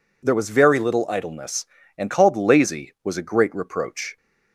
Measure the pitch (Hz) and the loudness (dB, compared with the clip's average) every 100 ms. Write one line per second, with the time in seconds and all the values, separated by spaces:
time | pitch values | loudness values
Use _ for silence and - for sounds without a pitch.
0 | _ _ 123 117 104 110 147 139 113 117 | _ _ -2 -2 0 4 4 4 0 -2
1 | - 104 87 78 67 - - _ _ - | -2 -6 -6 -12 -12 -12 -12 _ _ -10
2 | 101 - 196 117 101 147 113 78 67 _ | -6 4 4 4 4 4 4 -4 -14 _
3 | 98 92 85 110 107 95 90 - 73 - | -8 -8 -2 0 0 -2 -8 -6 -8 -8
4 | - - _ _ _ | -14 -16 _ _ _